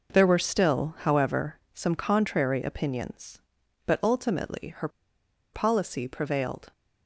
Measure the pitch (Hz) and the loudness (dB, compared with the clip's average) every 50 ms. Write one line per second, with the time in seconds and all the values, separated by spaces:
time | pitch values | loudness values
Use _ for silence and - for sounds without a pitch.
0 | _ _ - 190 196 180 180 175 - - - - 190 160 135 131 139 160 160 - | _ _ 4 6 6 6 6 4 2 0 2 4 4 4 4 2 0 -4 -6 -4
1 | - 160 147 147 135 131 135 131 143 151 - _ _ _ _ - - 170 170 - | 0 2 4 4 2 2 0 -2 -4 -4 -10 _ _ _ _ -4 -2 -2 -2 -2
2 | - - 208 214 214 - - 165 139 127 135 127 - 143 - - 156 143 127 123 | 0 0 2 2 2 0 0 0 0 2 0 -2 -2 -6 -4 -4 -4 -4 -2 -4
3 | 90 - - _ - - - - _ _ _ _ _ _ _ _ _ - 160 - | -6 -8 -12 _ -18 -20 -20 -20 _ _ _ _ _ _ _ _ _ -2 0 2
4 | - 214 247 247 - 247 185 143 - - - - - - 165 - - - _ _ | 2 0 0 0 0 -2 -2 -2 -4 -6 -8 -10 -10 -12 -10 -8 -8 -8 _ _
5 | _ _ _ _ _ _ _ _ _ _ _ - - 220 233 214 170 - - 135 | _ _ _ _ _ _ _ _ _ _ _ -2 0 0 2 0 -2 -2 -8 -8
6 | 123 131 - - 156 139 147 139 131 127 127 - - - _ _ _ _ _ _ | -8 -8 -6 -6 -4 -2 -2 -2 -2 -4 -6 -10 -14 -20 _ _ _ _ _ _
7 | _ | _